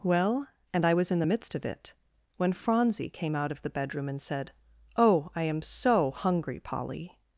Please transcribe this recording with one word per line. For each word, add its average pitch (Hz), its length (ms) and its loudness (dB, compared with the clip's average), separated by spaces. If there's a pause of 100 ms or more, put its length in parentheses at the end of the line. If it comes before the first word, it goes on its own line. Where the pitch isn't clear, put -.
Well, 196 440 0 (260)
and 170 120 2
I 170 80 6
was 175 180 2
in 175 80 2
the 165 60 2
midst 170 320 0
of 139 100 -6
it, - 280 -8 (440)
when 180 160 2
Phronsie 226 560 0
came 151 260 -4
out 147 160 -2
of - 100 -10
the 151 80 -6
bedroom 139 380 -4
and 139 140 -6
said, 139 320 -8 (440)
'Oh! 185 380 4
I 165 80 -2
am 156 180 -2
so 180 500 2
hungry, 165 480 -2
Polly. 135 600 -8 (180)